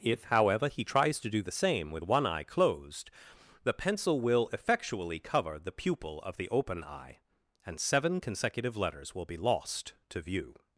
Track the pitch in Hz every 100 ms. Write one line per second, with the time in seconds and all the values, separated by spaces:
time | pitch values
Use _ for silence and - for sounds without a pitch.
0 | 117 113 - 113 107 107 143 - 131 135
1 | 147 151 110 107 90 - 190 123 76 80
2 | 85 131 120 80 76 - 175 78 69 -
3 | - - - - - - - - 180 208
4 | 190 147 120 120 113 110 - 233 - 104
5 | 85 82 - 151 82 78 78 - 185 170
6 | 78 76 92 - 92 123 131 87 76 71
7 | - - _ _ _ _ - - - 139
8 | 160 180 - 98 113 - 120 110 90 73
9 | - 92 85 82 107 98 - - - _
10 | _ 110 78 92 65 - _